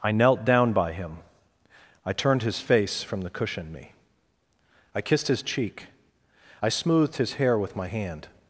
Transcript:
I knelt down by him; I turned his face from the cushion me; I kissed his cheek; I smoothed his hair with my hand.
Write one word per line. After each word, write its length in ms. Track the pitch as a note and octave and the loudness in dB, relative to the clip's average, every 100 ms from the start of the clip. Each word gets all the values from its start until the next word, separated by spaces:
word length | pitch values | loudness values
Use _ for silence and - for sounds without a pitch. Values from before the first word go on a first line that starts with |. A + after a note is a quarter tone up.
I 80 | G#2+ | 2
knelt 340 | G#2+ B2 B2+ | 4 4 4
down 280 | A#2 B2 A#2+ | 4 4 6
by 200 | G2+ E2 | 2 0
him; 240 | E2 E2+ D#2+ - _ _ _ _ - _ _ | -4 -10 -12 -20 _ _ _ _ -20 _ _
I 80 | F#2+ | -6
turned 300 | G2 C#3 C3 | -2 2 2
his 160 | A2 - | 0 -6
face 440 | - A#2+ G2+ - | 2 2 2 -6
from 180 | - G2+ | -8 -8
the 80 | F2+ | -8
cushion 420 | - A2 - D#2+ | -6 -6 -6 -12
me; 220 | D2+ C#2 _ _ _ _ _ _ _ _ _ _ | -14 -18 _ _ _ _ _ _ _ _ _ _
I 60 | G#2 | -8
kissed 260 | - D3 - | 0 0 2
his 160 | B2 | -2
cheek; 440 | - - G#2+ - - _ _ _ _ _ - - | -2 -4 -6 -8 -20 _ _ _ _ _ -20 -4
I 80 | A2 | -4
smoothed 480 | - E3+ E3 D3+ - | -2 2 2 2 0
his 180 | A#2 | -4
hair 240 | - C3 A2+ | 0 0 2
with 180 | F#2+ G2 | -2 -6
my 120 | F2+ | -6
hand. 420 | A2 G2 D#2 - _ | -6 -6 -8 -16 _